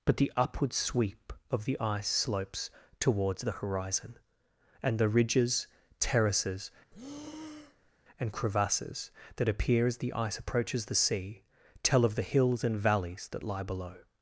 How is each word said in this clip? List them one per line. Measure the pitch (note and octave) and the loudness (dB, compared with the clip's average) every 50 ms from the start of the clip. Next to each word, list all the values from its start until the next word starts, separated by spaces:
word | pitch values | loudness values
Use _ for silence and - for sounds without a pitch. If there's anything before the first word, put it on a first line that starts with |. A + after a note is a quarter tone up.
| _ | _
But | - A#2+ | 2 2
the | - C#3 - - | 2 2 0 2
upward | - B2 - - - C#3+ B2 - | 0 0 0 0 -2 -2 -2 0
sweep | - - - - B2 A2+ G2 - _ _ - - - _ _ | -4 -4 0 0 0 0 0 -2 _ _ -16 -16 -16 _ _
of | - A2 G#2+ | -4 -2 -2
the | - C3+ - | -4 -4 -2
ice | A#2 G#2+ G#2 G#2 G#2 | 0 -2 -2 -2 -2
slopes | - - - - - G#2 G2 G2 - - - - - _ - - _ - _ | -2 -2 -2 0 0 -2 -2 -2 -4 -8 -10 -10 -10 _ -20 -20 _ -10 _
towards | - C#3 A2 G2+ G2 G2 F#2+ - - | 2 2 2 4 2 0 0 0 -4
the | A#2 - | -4 -4
horizon | - - G2+ G2 F#2+ F#2 F#2+ F#2+ - - - - - _ _ _ _ _ _ _ _ _ _ _ _ | -2 -4 -2 -2 -2 -2 -2 -4 -4 -6 -8 -18 -18 _ _ _ _ _ _ _ _ _ _ _ _
and | - C3 A2+ | -2 0 2
the | A2 A2+ G#2+ | 4 4 6
ridges, | G#2+ A#2 A#2 A2+ - C3 A#2+ B2 B2 - - - _ _ _ _ - _ | 6 4 4 6 4 2 2 2 0 -4 -4 -8 _ _ _ _ -6 _
terraces, | - - - A#2+ A2 G#2+ G2 - - G2 F#2 G2 - - _ - - _ - G#3 B3 C#4 C#4+ D4 D4+ D4+ D4+ D#4 D#4 D#4 D4+ D4+ D4+ - _ _ _ _ _ _ _ - - - | -2 2 4 4 4 4 2 0 -2 -2 -6 -6 -10 -14 _ -20 -20 _ -20 -18 -16 -14 -14 -14 -14 -14 -14 -14 -14 -14 -16 -16 -20 -20 _ _ _ _ _ _ _ -20 -8 -6
and | A#2+ A2 - | -6 -4 -4
crevasses | - - G#2+ G2 G#2+ G2+ G2 - - - - - - - - _ - - - - | -2 -2 0 2 2 2 2 0 -4 -4 -8 -8 -10 -12 -12 _ -20 -20 -20 -4
that | - B2 A#2 | 0 0 0
appear | G#2 - - - A#2+ A#2 A#2+ | 2 2 2 4 4 4 4
as | B2 A#2 - | 2 0 -2
the | C3 B2 - | -4 -4 -2
ice | - A2+ G#2 - | -2 -2 -2 -4
approaches | - - - - A#2+ A#2 - - A#2+ G#2+ | -6 -6 -2 -2 -2 -2 0 -4 -4 -4
the | - A2 | -2 0
sea | - - - A2+ G2 F#2 G2 A2 - _ _ _ _ _ - _ - | 0 2 2 0 -2 -4 -8 -12 -14 _ _ _ _ _ -20 _ -4
tell | - - C#3 B2+ A#2+ | 0 2 4 4 4
of | A2 G#2+ | 4 2
the | - F#2+ | -2 -4
hills | - - C#3 B2+ B2+ B2 A#2 - | 2 2 4 4 4 2 0 0
and | A#2 A2 | -2 -2
valleys | G#2 G2 G#2+ G#2+ G2+ F2+ F2 F2+ - - - | 2 2 4 4 2 0 -4 -8 -12 -10 -10
that | - - - | -10 -6 -6
lie | G#2 G2 F#2+ G2 | -6 -4 -4 -4
below." | G2 G2 F#2 F2+ F2+ F2+ F2+ - _ _ _ | -4 -4 -4 -6 -8 -12 -16 -20 _ _ _